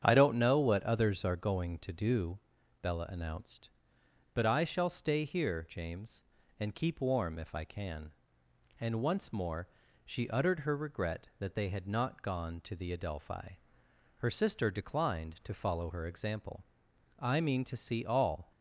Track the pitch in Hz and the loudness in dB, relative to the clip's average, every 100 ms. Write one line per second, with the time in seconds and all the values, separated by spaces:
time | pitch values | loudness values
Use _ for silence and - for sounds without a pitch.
0 | 107 123 139 117 120 147 131 98 - 113 | 8 10 8 8 6 6 6 4 4 4
1 | 110 95 92 87 104 92 87 82 - 82 | 4 2 0 0 0 0 -2 -4 -8 -2
2 | 104 123 85 92 _ _ _ _ 90 85 | 0 2 0 -6 _ _ _ _ -2 -2
3 | 85 90 80 82 - - - _ _ _ | -4 -4 -4 -6 -10 -16 -18 _ _ _
4 | _ _ _ - 110 131 165 - 175 - | _ _ _ 0 2 2 0 0 0 0
5 | - 151 151 185 135 82 78 - 82 87 | 0 2 0 0 0 0 -4 -6 -6 -6
6 | 110 - _ _ _ _ 104 - 165 - | -8 -12 _ _ _ _ -6 -2 -2 0
7 | 131 131 87 80 78 80 80 - 98 78 | 0 2 0 -4 -6 -6 -6 -6 -6 -6
8 | 78 - _ _ _ _ _ - 117 113 | -10 -16 _ _ _ _ _ -6 -4 0
9 | 135 190 - 107 87 80 87 _ _ _ | 0 -2 -4 -4 -2 -4 -6 _ _ _
10 | - - 117 117 170 170 143 143 151 - | -10 -6 -2 0 0 0 -2 -2 -4 -2
11 | 87 82 - _ 95 110 101 98 95 107 | -2 -2 -10 _ -6 -2 -2 -4 -2 -2
12 | 127 - 101 90 82 85 - 87 90 87 | -2 -4 -4 -4 -4 -8 -10 -8 -4 -4
13 | 87 76 - 90 - 95 _ - _ _ | -4 -6 -8 -10 -10 -18 _ -20 _ _
14 | _ _ 120 - 214 - 117 90 - 143 | _ _ -4 0 0 2 0 0 -4 -2
15 | 160 85 80 80 - 101 101 85 85 87 | 0 -2 -6 -10 -10 -4 -2 -2 -2 -4
16 | 82 87 107 107 - - - _ _ _ | -6 -4 -4 -4 -8 -14 -16 _ _ _
17 | _ - 123 147 160 131 127 120 - 117 | _ -6 0 2 2 0 0 -4 -2 -2
18 | 110 127 110 78 - _ | 2 2 2 0 -10 _